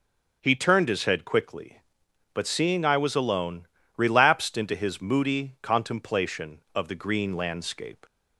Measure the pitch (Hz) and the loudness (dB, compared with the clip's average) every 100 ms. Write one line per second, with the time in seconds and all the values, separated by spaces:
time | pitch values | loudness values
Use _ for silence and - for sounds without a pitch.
0 | _ _ _ _ 131 131 - 190 143 95 | _ _ _ _ -2 2 4 4 4 0
1 | - 107 - 113 - - - - _ _ | 0 0 2 -2 0 -16 -16 -20 _ _
2 | _ _ _ - 107 - 165 180 156 143 | _ _ _ -8 -4 -2 0 2 2 2
3 | 143 143 123 95 87 87 - _ _ - | 2 0 0 0 -2 -8 -16 _ _ -2
4 | 117 117 139 160 - 117 107 90 101 87 | 4 8 6 4 -2 -6 -4 -4 -4 -4
5 | 95 135 139 139 135 - - 117 110 113 | -2 -2 0 -4 -6 -14 -2 -2 0 -8
6 | - 101 92 - 78 80 _ 101 85 87 | -2 -2 -2 -6 -12 -14 _ -6 -6 -8
7 | 95 107 101 87 87 85 85 - 58 - | -4 -2 -2 -4 -4 -4 -8 -10 -14 -16
8 | - _ _ | -20 _ _